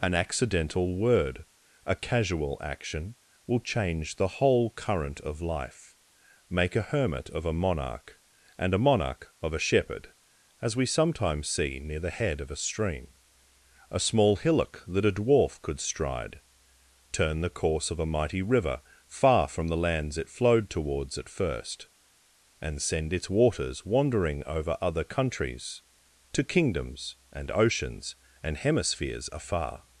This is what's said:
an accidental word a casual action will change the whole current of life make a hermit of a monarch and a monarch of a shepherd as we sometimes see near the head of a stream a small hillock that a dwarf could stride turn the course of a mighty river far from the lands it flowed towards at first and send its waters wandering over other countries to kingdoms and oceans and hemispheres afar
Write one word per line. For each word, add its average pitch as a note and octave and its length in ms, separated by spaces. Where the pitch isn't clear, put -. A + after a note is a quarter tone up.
an F2+ 120
accidental F2+ 800
word F#2 480
a F#2+ 80
casual F2 640
action D#2 540
will A#2+ 140
change E2+ 560
the F#2+ 240
whole B2 320
current D2+ 480
of D2+ 240
life D#2 520
make F2 260
a A2 140
hermit G2+ 400
of D#2+ 160
a E2 80
monarch D#2+ 640
and F#2 160
a F#2+ 60
monarch G#2 520
of D#2+ 100
a E2+ 60
shepherd - 520
as A#2 160
we B2+ 120
sometimes G2+ 600
see C2+ 320
near D2+ 200
the E2+ 180
head D#2+ 240
of C2+ 80
a C#2+ 60
stream D2 540
a F#2+ 80
small G#2 380
hillock D3+ 500
that F#2+ 180
a G#2 60
dwarf G#2 500
could - 180
stride B1 600
turn D#2 300
the F2 140
course D#2 360
of D#2+ 80
a D#2+ 120
mighty D#2 300
river F#2+ 400
far A#2 400
from E2 200
the E2 100
lands D#2+ 400
it - 120
flowed A#2 420
towards C#2 480
at C#2+ 100
first - 600
and D2+ 220
send D#2+ 320
its F2 160
waters F#2 560
wandering G2 600
over D#2+ 340
other E2+ 220
countries D2+ 800
to C#3+ 100
kingdoms D#2 760
and C#2 200
oceans D2 640
and D#2 160
hemispheres C#2+ 720
afar C#2+ 520